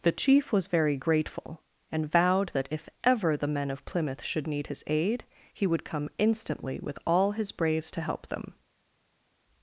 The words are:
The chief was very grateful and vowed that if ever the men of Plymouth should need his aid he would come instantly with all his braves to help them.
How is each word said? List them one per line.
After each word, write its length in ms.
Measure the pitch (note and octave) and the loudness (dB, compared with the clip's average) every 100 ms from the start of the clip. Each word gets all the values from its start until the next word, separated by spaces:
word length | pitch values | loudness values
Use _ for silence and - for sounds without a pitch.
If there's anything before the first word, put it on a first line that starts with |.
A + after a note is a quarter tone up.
The 80 | E3+ | 0
chief 400 | E3 - C#4 - | 2 4 4 4
was 140 | G3 - | 0 2
very 300 | E3+ D3+ C#3 | 2 2 2
grateful 640 | E3 D#3+ D#3 - - D#3+ _ _ _ | 2 2 2 -6 -10 -14 _ _ _
and 200 | D#3+ D#3 | -4 2
vowed 400 | E3+ F3+ F#3+ G3 | 4 6 2 0
that 140 | C#3 C3 | -2 -2
if 180 | D3+ - _ | -6 -8 _
ever 320 | B3 B3 F3 D3+ | 0 2 2 0
the 120 | D3 | 0
men 220 | D3 C#3 | -2 -2
of 140 | C3+ | -6
Plymouth 380 | - F3+ D3+ C3+ | -4 -2 -2 -4
should 260 | - D#3+ D3 | -4 -4 -2
need 200 | D3 | -4
his 180 | C#3 C#3 - | -4 -8 -2
aid 380 | D#3 F3+ A#3+ - _ - | 0 0 -4 -8 _ -20
he 160 | - G3 | -2 0
would 160 | D#3+ | 0
come 260 | - D3+ D3 - | -2 -6 -6 0
instantly 640 | A3 A3 - - - C3+ | 0 2 -4 -6 -6 -6
with 180 | D3 - - | -8 -6 0
all 260 | F3 G3+ | 2 2
his 200 | G#3 G#3 | 0 -6
braves 400 | - D#3+ D#3 - | -2 0 0 -4
to 100 | - | -6
help 240 | D#3 - - | -4 -6 -6
them. 300 | - - - _ _ _ _ _ _ _ _ _ _ | -8 -8 -14 _ _ _ _ _ _ _ _ _ _